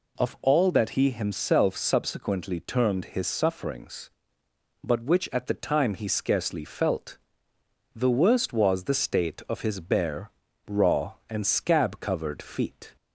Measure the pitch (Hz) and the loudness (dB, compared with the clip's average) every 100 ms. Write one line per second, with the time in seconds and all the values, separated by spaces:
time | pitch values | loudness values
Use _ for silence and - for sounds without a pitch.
0 | _ - 120 - - 147 185 139 110 - | _ -2 -2 0 4 4 4 4 2 2
1 | 135 110 104 101 - 156 101 - - 131 | 2 2 -4 -4 2 4 4 0 0 0
2 | - - - 98 90 85 - 127 113 95 | 0 -6 -2 -2 -2 -6 -2 0 2 0
3 | - 92 92 - 160 - 80 60 - - | -4 -4 -4 0 -2 0 -8 -8 -12 -16
4 | - _ _ _ _ _ _ _ 110 117 | -18 _ _ _ _ _ _ _ -2 0
5 | 117 180 - 123 - - - 151 127 98 | 2 0 0 -4 -4 -6 -2 0 0 -2
6 | 101 - - 101 - 85 76 - 160 98 | -4 -4 0 0 0 -8 -10 -2 0 0
7 | - - _ _ _ _ _ _ _ 113 | -6 -20 _ _ _ _ _ _ _ -2
8 | 127 123 180 247 - 117 101 95 90 - | 0 4 2 2 0 2 2 2 -2 -2
9 | - 95 85 - - 113 110 98 87 107 | 0 0 0 -6 -8 -4 -4 -4 0 0
10 | 82 73 104 _ _ _ - 101 92 78 | 0 -4 -10 _ _ _ -6 2 4 4
11 | 73 - _ 107 104 - - 160 110 - | -2 -10 _ -4 -2 -2 2 2 2 -2
12 | - 90 78 73 - - 123 _ - _ | -4 -2 -2 -6 -8 -4 -4 _ -20 _
13 | _ | _